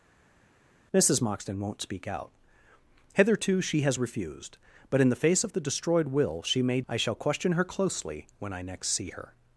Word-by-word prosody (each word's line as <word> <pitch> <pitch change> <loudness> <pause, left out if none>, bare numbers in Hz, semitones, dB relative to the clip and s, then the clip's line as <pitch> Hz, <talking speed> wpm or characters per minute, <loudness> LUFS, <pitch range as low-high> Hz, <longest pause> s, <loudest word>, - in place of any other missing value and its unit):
"Missus 180 -8 +6
Moxton 105 -3 -4
won't 100 0 -6
speak 95 -3 -8
out." - - -8 0.8
"Hitherto 195 -2 +4
she 155 -3 0
has 135 -3 +1
refused, 115 -8 -7 0.3
but 135 0 +4
in 130 - +6
the 120 - -4
face 180 +8 +5
of 215 - -7
the 190 - -2
destroyed 165 +3 +1
will 135 - 0
she 130 +8 +1
may. 125 +1 +1
I 115 - -3
shall - - 0
question 150 +5 -1
her 180 +2 +2
closely 180 - -4
when 100 -1 -9
I 90 0 -8
next 90 -1 -6
see - - 0
her." - - -15
135 Hz, 180 wpm, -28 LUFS, 105-175 Hz, 0.8 s, Missus